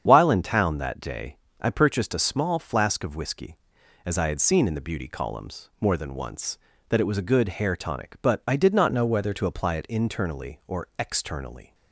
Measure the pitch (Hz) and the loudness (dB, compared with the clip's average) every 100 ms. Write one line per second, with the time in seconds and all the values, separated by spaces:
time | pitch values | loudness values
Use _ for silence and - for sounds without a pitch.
0 | - 139 170 101 - 113 90 73 67 - | 10 8 8 4 2 2 2 0 -4 -6
1 | - 58 60 - _ _ 117 - 147 - | -8 -8 -10 -14 _ _ -6 2 2 2
2 | 107 - - 127 165 165 - 117 104 - | -2 -2 -2 -2 -2 -4 0 0 2 0
3 | 90 76 73 - - - _ _ _ _ | -6 -6 -8 -8 -12 -16 _ _ _ _
4 | 90 87 80 76 - 185 110 76 76 78 | -4 -2 0 0 2 4 2 -2 -6 -8
5 | 64 - 60 53 52 - - _ 107 85 | -8 -6 -6 -6 -12 -16 -20 _ 0 0
6 | 73 67 60 52 - - _ _ _ 110 | -4 -8 -10 -8 -10 -12 _ _ _ 0
7 | 98 101 90 131 101 - 104 87 87 67 | 2 -2 2 2 2 -2 -2 -2 -4 -6
8 | - - 131 107 - 139 190 208 160 123 | -8 -2 0 0 -2 2 4 4 2 2
9 | 120 110 104 98 95 - 90 80 - 113 | 2 0 0 -2 -4 -2 -2 -4 -4 -2
10 | 113 - 90 69 64 - - 87 - - | -2 -2 -4 -4 -10 -14 -8 -8 -8 -8
11 | - - - 73 64 60 - _ _ | -6 -6 -6 -8 -8 -14 -20 _ _